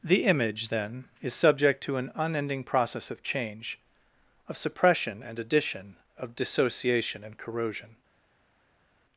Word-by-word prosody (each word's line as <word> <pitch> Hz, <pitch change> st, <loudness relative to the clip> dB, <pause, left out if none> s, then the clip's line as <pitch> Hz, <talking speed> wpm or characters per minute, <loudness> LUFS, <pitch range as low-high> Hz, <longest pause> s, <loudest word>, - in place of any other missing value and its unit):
The 180 Hz, +3 st, +4 dB
image, 115 Hz, -, +2 dB
then, 115 Hz, +3 st, -4 dB, 0.2 s
is 125 Hz, -, -1 dB
subject 145 Hz, -3 st, +5 dB
to 140 Hz, -2 st, -2 dB
an 130 Hz, +1 st, -4 dB
unending 145 Hz, -4 st, -2 dB
process 125 Hz, -2 st, 0 dB
of -, -, -10 dB
change, 110 Hz, -4 st, -4 dB, 0.7 s
of -, -, -8 dB
suppression 135 Hz, -, +2 dB
and 115 Hz, -2 st, -12 dB
addition, 115 Hz, -6 st, 0 dB, 0.2 s
of 120 Hz, -2 st, -10 dB
dissociation 120 Hz, -3 st, +1 dB
and 110 Hz, 0 st, -15 dB
corrosion. 115 Hz, -1 st, -6 dB
120 Hz, 125 wpm, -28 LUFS, 115-140 Hz, 0.7 s, subject